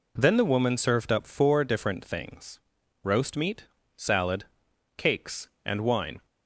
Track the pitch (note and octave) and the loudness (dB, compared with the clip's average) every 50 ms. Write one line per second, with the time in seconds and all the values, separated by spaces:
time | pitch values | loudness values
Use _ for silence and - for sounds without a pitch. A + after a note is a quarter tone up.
0 | _ _ _ - A#2 D3+ G#3+ A#3+ A#3+ D#3+ C3 B2+ B2+ B2 B2 A#2+ - C3 A#2+ A#2 | _ _ _ 4 4 4 6 4 4 4 4 4 4 2 0 0 0 2 0 0
1 | - - A#2 G#2+ - - - - C#3+ C#3+ D3 D3 C#3+ B2+ A#2 G#2 - G#2 F#2 - | 2 0 0 0 0 -6 -2 2 2 4 4 2 2 0 -2 -2 0 -4 -4 -4
2 | - - - E2 - - - - - - - _ _ _ _ _ _ _ _ _ | -8 -8 -8 -8 -8 -12 -16 -18 -20 -20 -20 _ _ _ _ _ _ _ _ _
3 | _ F#2+ G2 A#2 C3+ - - C#3+ D#3 F#3+ A3 - - _ _ _ _ _ _ - | _ 0 0 0 0 -2 -4 -4 -4 -4 -6 -10 -16 _ _ _ _ _ _ -8
4 | - - G#2+ F#2+ F2+ F2+ F#2 G2 - _ _ _ _ _ _ _ _ _ _ - | -2 0 0 0 2 0 -2 -4 -6 _ _ _ _ _ _ _ _ _ _ -2
5 | - E3 A#2 - _ - - - - _ _ _ _ - G2+ G2+ A2 A#2+ A#2+ G#2+ | -2 -2 -2 -2 _ -14 -14 -14 -14 _ _ _ _ -6 -6 -2 0 0 0 0
6 | F2 - - - _ _ _ _ _ | -2 -6 -10 -14 _ _ _ _ _